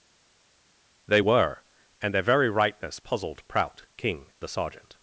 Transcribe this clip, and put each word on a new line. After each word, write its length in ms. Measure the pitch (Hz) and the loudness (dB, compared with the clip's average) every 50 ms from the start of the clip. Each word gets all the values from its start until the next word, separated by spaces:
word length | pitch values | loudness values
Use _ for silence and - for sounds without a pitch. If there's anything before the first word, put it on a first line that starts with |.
| _ _ _ _ _ _ _ _ _ _ _ _ _ _ _ _ _ _ _ _ _ | _ _ _ _ _ _ _ _ _ _ _ _ _ _ _ _ _ _ _ _ _
They 140 | - 104 | 2 2
were, 460 | 107 98 104 117 123 92 73 67 - _ _ _ _ _ _ _ _ | 4 4 4 4 4 2 0 -2 -10 _ _ _ _ _ _ _ _
and 120 | - 104 98 | -6 -2 -2
their 80 | 98 | 0
very 280 | 90 107 127 143 135 117 | 2 2 2 2 2 2
rightness 500 | 101 107 104 107 - _ - 76 - - | 2 0 0 0 -2 _ -12 -12 -12 -14
puzzled 480 | _ - 127 107 95 82 73 - - | _ -6 -6 -6 -4 -8 -10 -12 -18
Prout, 380 | - - 110 87 - - - - _ _ | -4 -2 -2 -2 -2 -6 -18 -20 _ _
King, 340 | - - 113 87 73 67 - _ _ | -6 -6 -6 -6 -6 -12 -20 _ _
the 60 | 82 80 | -14 -8
Sergeant. 480 | - 104 87 78 - - - _ - _ | -6 -6 -6 -6 -8 -14 -20 _ -20 _